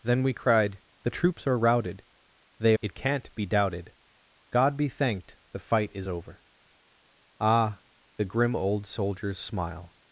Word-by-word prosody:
Then 120 +3 +2
we 135 -1 +2
cried, 110 -5 +3 0.2
"The - - +1
troops 175 +8 0
are 130 -3 +2
routed! 115 0 +2 0.5
they 110 0 +5
it 105 -5 -5
can't 135 -1 -2
be 105 -2 -3
doubted! 95 -4 0 0.6
God 135 +3 +4
be 150 -1 +1
thanked, 120 -9 -2 0.2
the - - -6
fight 110 -2 0
is 95 -1 -6
over!" 85 -2 -8 1.0
Ah! 110 -1 +3 0.4
the 105 - 0
grim 120 +5 +1
old 100 +2 -1
soldier's 100 -2 -3
smile! 85 -2 -5
110 Hz, 150 wpm, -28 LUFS, 100-120 Hz, 1.0 s, they